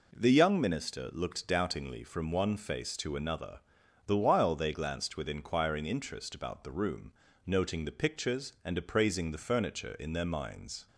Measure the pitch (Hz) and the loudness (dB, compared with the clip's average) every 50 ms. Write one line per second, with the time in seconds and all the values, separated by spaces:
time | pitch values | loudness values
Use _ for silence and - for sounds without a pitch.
0 | _ _ - - 104 123 127 143 165 190 202 180 131 95 85 73 - - - 65 | _ _ -6 4 6 8 10 10 8 8 6 4 2 2 0 -2 -4 -6 -8 -6
1 | 64 - - 82 87 85 - - - - 90 87 90 90 - 76 69 67 62 57 | -8 -6 -2 -2 -2 -2 -2 -6 -2 0 2 2 2 0 -2 -4 -6 -6 -8 -10
2 | 58 - - 87 80 80 85 90 98 104 104 101 - - 76 62 60 - - - | -12 -8 -4 -4 -2 0 2 2 2 2 0 -2 -2 -4 -6 -4 -4 -8 -8 -6
3 | - 78 71 71 76 80 80 73 71 50 - - _ _ _ _ _ _ _ _ | -6 -4 -4 -2 -2 -2 -4 -4 -6 -12 -12 -16 _ _ _ _ _ _ _ _
4 | _ - 104 104 104 135 180 190 120 87 80 73 80 78 76 - 80 71 67 64 | _ 2 2 4 6 6 6 6 6 4 4 2 0 -2 0 -2 -4 -4 -4 -4
5 | - - - - 76 78 73 73 71 - - 82 80 80 78 76 78 78 110 143 | -6 -6 -6 -6 -4 -4 -6 -6 -6 -2 0 0 2 2 0 -2 -2 -2 -4 -4
6 | - - - 55 - - - - - 60 50 - - 67 65 85 107 95 65 53 | -4 -8 -10 -10 -10 -10 -10 -8 -8 -8 -8 -10 -12 -8 -4 -2 -2 -2 -2 -6
7 | 50 - _ _ _ _ _ _ _ 90 92 95 90 - - 82 78 76 - - | -10 -16 _ _ _ _ _ _ _ 2 2 2 2 2 -2 -4 -4 -4 -2 -2
8 | - 151 151 - - 127 123 135 139 - - _ _ - 90 87 82 - - 110 | -2 -2 -2 -2 -2 -2 -2 -2 -6 -10 -16 _ _ -4 -4 -4 -4 0 2 4
9 | 110 107 85 92 85 80 78 78 - - 120 120 101 76 - - - 55 - - | 4 4 2 0 -2 -4 -4 -6 -2 0 0 0 0 -2 -4 -8 -8 -8 -10 -8
10 | 69 78 80 85 87 87 82 76 65 53 50 50 50 - - - - _ _ | -6 -4 -2 -2 0 0 -2 -2 -4 -6 -10 -12 -12 -12 -12 -12 -14 _ _